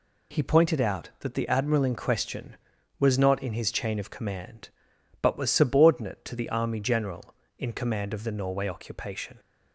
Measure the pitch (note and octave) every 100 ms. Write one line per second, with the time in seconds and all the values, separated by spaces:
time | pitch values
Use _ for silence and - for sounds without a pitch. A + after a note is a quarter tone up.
0 | _ _ _ - - D#3 E3 C#3 A2+ F#2+
1 | - _ C3 C#3 - B2+ D3 D3+ C3+ A#2+
2 | - A2+ - G#2 - - _ _ _ _
3 | C#3 B2+ C#3 C3+ C3 A2 A2+ - A2+ G#2+
4 | G2 - G#2+ F#2+ G2 A2 - _ _ _
5 | _ _ B2 - B2+ - C3+ C3+ D#3+ -
6 | G#2 - - A#2+ A#2 A#2 A#2 A2+ G#2+ A#2
7 | G#2 F2 - _ _ _ B2 A2 A#2+ G#2+
8 | G2+ G#2 A2+ G#2 F#2 F#2+ G2 F2 - -
9 | G#2 F#2+ - A#2+ _ _ _